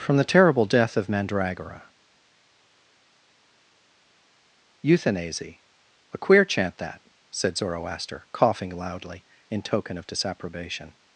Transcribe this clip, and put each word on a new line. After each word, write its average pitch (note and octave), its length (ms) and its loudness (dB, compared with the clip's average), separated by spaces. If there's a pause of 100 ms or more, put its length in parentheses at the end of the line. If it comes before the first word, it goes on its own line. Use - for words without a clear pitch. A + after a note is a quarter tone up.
From C#3+ 160 2
the C#3 160 2
terrible D#3 320 6
death A2+ 320 2
of G2+ 120 -2
mandragora! F#2 800 -4 (3000)
Euthanasy! F#2 800 0 (500)
"A - 60 -12
queer G3 260 6
chant F#2+ 360 -2
that," - 240 -10 (260)
said - 300 -4
Zoroaster, E2+ 720 -6
coughing G#2 400 2
loudly, F2+ 540 -10 (260)
in G#2+ 100 -4
token F#2+ 360 -4
of E2 100 -12
disapprobation. F2 880 -8 (220)